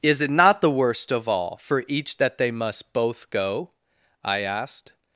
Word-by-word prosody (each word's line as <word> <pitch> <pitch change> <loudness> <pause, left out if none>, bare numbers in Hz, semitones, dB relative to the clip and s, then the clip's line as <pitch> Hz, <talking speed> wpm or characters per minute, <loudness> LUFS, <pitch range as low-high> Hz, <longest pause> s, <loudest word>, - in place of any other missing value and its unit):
Is 150 -1 +4
it 145 -1 +1
not 190 +6 +7
the 165 - +5
worst 125 -4 0
of 115 -1 -2
all 90 -5 -2
for 135 -3 -1
each 145 0 -3
that 130 +1 +1
they 120 - +1
must 115 -2 -4
both 115 +1 -2
go?" 95 0 -3 0.5
I 100 +1 0
asked. 100 0 -6
125 Hz, 185 wpm, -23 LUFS, 110-145 Hz, 0.5 s, not